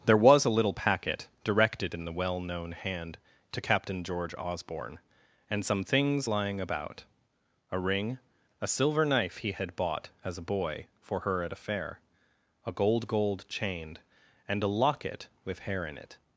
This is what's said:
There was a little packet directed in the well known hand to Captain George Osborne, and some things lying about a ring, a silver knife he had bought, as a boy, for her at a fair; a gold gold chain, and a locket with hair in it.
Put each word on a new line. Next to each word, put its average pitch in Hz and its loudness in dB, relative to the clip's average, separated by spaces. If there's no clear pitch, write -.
There 110 8
was 135 8
a 131 4
little 107 4
packet - 0
directed 104 2
in 85 -6
the 85 -4
well 90 0
known 87 -4
hand 85 -8
to - -6
Captain 95 0
George 87 -4
Osborne, 80 -6
and 104 -2
some 98 0
things 143 2
lying 101 -2
about 80 -6
a 92 -2
ring, 98 -2
a 104 -4
silver 151 2
knife 123 2
he 101 -4
had 90 -6
bought, 85 -2
as 90 -6
a 87 -10
boy, 87 -4
for 95 -4
her 92 0
at 85 -4
a - -10
fair; 87 -4
a - -4
gold 107 2
gold 104 0
chain, 85 -6
and 101 -2
a 104 0
locket 123 -2
with 95 -6
hair 95 -4
in 73 -10
it. - -18